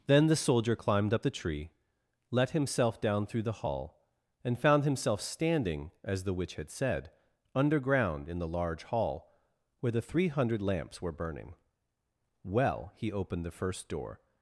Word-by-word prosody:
Then 145 +2 +9
the 160 - +6
Soldier 115 -5 +3
climbed 105 0 +2
up 115 - +1
the 140 - +2
tree, 80 - -5 0.6
let 125 +2 +3
himself 135 -8 +1
down 105 -2 +1
through 110 +2 -2
the 110 -2 -4
hall, 65 -1 -5 0.4
and 120 -1 0
found 145 0 +6
himself 130 -8 +1
standing, 115 - 0
as 95 -1 -3
the 100 -2 -1
Witch 90 0 -4
had 75 - -9
said, - - -2 0.4
underground 130 - +3
in 85 +1 -6
the 85 -2 -3
large 85 -1 -3
hall, - - -2 0.5
where 120 - 0
the 115 0 +1
three 170 +10 +2
hundred 120 - 0
lamps 95 -3 -3
were 85 -2 -3
burning. 80 -1 -8 0.9
Well, 100 - +1
he 110 +1 -4
opened 95 -3 -4
the 85 - -6
first 95 +2 -5
door. - - -7
105 Hz, 165 wpm, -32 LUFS, 85-130 Hz, 0.9 s, Then